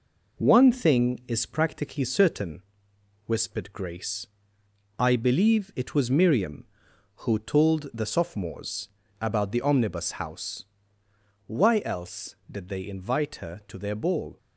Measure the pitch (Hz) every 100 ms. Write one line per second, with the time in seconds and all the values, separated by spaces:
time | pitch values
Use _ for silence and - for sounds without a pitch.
0 | _ _ _ _ 113 208 269 247 165 127
1 | 123 123 - 117 - - 156 - 143 -
2 | 131 - 190 - 92 80 _ _ _ _
3 | _ _ - 113 - 113 92 - 92 85
4 | - - - _ _ _ _ _ _ -
5 | 123 123 120 135 214 220 190 - - 147
6 | 120 139 185 127 85 76 - _ _ _
7 | _ _ - 107 - 147 160 160 147 110
8 | 107 - 170 - 87 73 82 - - _
9 | _ _ 113 107 101 117 143 143 110 82
10 | - - 80 78 - - - _ _ _
11 | _ _ _ _ - 110 214 226 - 92
12 | 87 - - _ - 101 92 95 95 95
13 | 92 139 147 - 90 98 - 95 101 107
14 | 160 165 78 78 _